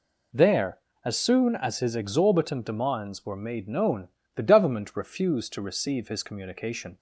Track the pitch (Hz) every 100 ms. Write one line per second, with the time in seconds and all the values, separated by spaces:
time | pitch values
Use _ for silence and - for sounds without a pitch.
0 | _ _ _ 117 185 160 95 - _ _
1 | 123 - - 254 247 233 127 - 123 117
2 | 101 120 202 170 156 135 113 110 131 120
3 | 101 95 - 98 110 117 95 135 208 110
4 | 90 _ _ - 110 208 170 113 101 -
5 | - - 185 135 - - 98 - 143 135
6 | 110 107 - 104 95 87 113 117 92 92